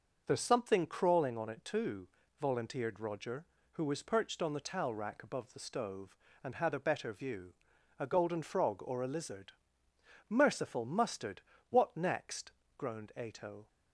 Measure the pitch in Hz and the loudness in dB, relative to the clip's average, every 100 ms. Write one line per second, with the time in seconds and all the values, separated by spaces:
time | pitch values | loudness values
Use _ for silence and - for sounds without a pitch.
0 | _ _ - 135 - 240 - 202 156 - | _ _ -2 0 4 4 6 2 2 2
1 | 180 175 139 117 110 113 - 214 220 101 | 6 6 4 -2 -6 -8 -4 -2 -2 -4
2 | 90 _ _ _ 139 120 117 139 113 101 | -10 _ _ _ 0 0 -2 -2 -2 -2
3 | 110 104 123 131 175 _ _ - 151 143 | -6 -4 -6 -8 -10 _ _ -4 -2 -2
4 | - 226 - - 165 147 - 185 147 107 | 2 0 2 -2 -2 -2 -4 -2 -2 -2
5 | 104 - 110 131 107 - - 143 104 95 | -6 -8 -6 -6 -6 -14 -8 -4 -4 -6
6 | 95 - _ - 135 120 165 143 - 143 | -12 -18 _ -10 -10 0 0 2 0 0
7 | 127 98 135 101 90 _ _ _ _ - | -2 -6 -6 -6 -8 _ _ _ _ -8
8 | 139 185 170 170 - 190 139 101 - 127 | 2 4 4 0 -2 2 2 2 -4 -2
9 | 127 156 147 98 95 _ _ _ _ _ | 0 -2 -6 -10 -14 _ _ _ _ _
10 | - - _ 226 277 - 135 123 117 185 | -20 -20 _ 6 6 4 -2 -2 0 2
11 | 233 - 110 95 _ - _ 240 208 - | 2 0 -6 -8 _ -20 _ 4 4 0
12 | 175 135 - - - _ _ - 131 110 | 0 0 -4 -10 -10 _ _ -6 -6 -6
13 | 107 - 117 - 107 101 107 _ _ | -10 -8 -8 -8 -12 -12 -18 _ _